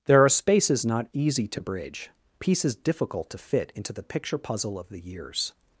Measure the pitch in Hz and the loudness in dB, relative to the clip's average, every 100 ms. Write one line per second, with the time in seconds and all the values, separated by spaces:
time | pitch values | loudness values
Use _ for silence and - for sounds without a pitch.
0 | - 139 135 - - 208 - 135 117 113 | 8 8 8 6 4 4 4 0 2 -2
1 | 113 143 147 135 104 - 92 95 69 - | -2 -2 0 0 -4 -6 -6 -8 -8 -12
2 | - _ _ _ - 185 147 113 - 160 | -16 _ _ _ -2 0 0 -2 -4 -2
3 | 117 92 - - - 131 82 - - 104 | -4 -6 -8 -14 -2 -2 -2 -10 -10 -12
4 | - 156 - 147 - 110 110 95 87 95 | -8 -8 -6 -8 -6 -6 -6 -8 -12 -14
5 | 87 90 69 - - _ _ _ | -12 -12 -10 -8 -8 _ _ _